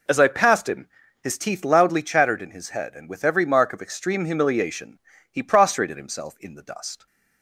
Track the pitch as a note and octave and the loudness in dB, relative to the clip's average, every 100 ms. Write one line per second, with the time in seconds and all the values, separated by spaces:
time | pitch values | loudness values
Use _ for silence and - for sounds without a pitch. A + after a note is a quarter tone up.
0 | - - C#3 - - - - G2 - _ | 0 2 2 4 2 2 0 -8 -10 _
1 | _ _ C3+ - G#3+ F#3 C3+ D#3 F3 E3 | _ _ -10 -6 -4 -4 2 4 4 0
2 | - E3 C3 G#2+ F#2 F2+ - A2 D2 - | 0 2 2 0 -6 -14 -10 -10 -10 -14
3 | D#2+ F#2 D3 E3+ D#3+ C3+ B2 - - - | -16 -2 -2 0 2 2 2 -2 -12 -8
4 | F3+ G3 E3 E3 C#3+ A#2+ E2+ - - A#1+ | -4 -4 -2 0 0 0 -2 -6 -14 -20
5 | _ _ _ - B2 G#3 F#3+ - F#2 D2 | _ _ _ -10 2 4 4 2 -4 -6
6 | C#2 - D2+ - F#2+ C#2+ - - - - | -12 -12 -12 -14 -18 -18 -16 -14 -14 -16
7 | _ _ _ _ | _ _ _ _